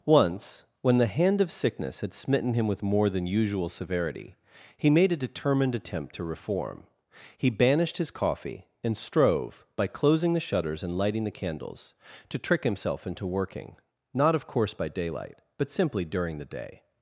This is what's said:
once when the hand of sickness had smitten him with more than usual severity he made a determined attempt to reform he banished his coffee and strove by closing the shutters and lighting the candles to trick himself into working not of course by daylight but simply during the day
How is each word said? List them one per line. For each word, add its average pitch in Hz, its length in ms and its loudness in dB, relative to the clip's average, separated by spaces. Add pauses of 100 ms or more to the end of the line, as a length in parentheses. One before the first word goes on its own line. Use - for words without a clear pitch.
once 104 600 4 (160)
when 123 160 4
the 123 80 6
hand 175 340 2
of 180 120 2
sickness - 500 -4
had 104 100 -4
smitten 123 440 0
him 117 100 2
with 104 180 -2
more 104 280 2
than 92 160 -2
usual 101 420 0
severity 80 680 -4 (440)
he 151 120 2
made 175 220 6
a 139 140 -2
determined 135 500 0
attempt 82 400 -6
to - 80 -8
reform 80 640 -6 (500)
he 131 140 2
banished 135 480 2
his 165 140 -4
coffee 76 540 -4 (180)
and 113 120 0
strove 85 680 0 (100)
by 98 120 0
closing 160 460 2
the 165 60 0
shutters 82 440 -2
and 87 120 -4
lighting 107 280 0
the 104 80 -4
candles - 640 -8 (320)
to - 100 -6
trick - 240 0
himself 98 460 -2
into 92 180 -6
working 92 500 -6 (380)
not 151 220 2
of - 100 -6
course 110 260 0
by 82 160 -4
daylight 76 540 -6 (160)
but 139 140 -4
simply 131 320 0
during 82 340 -2
the 71 140 -10
day 58 300 -10 (200)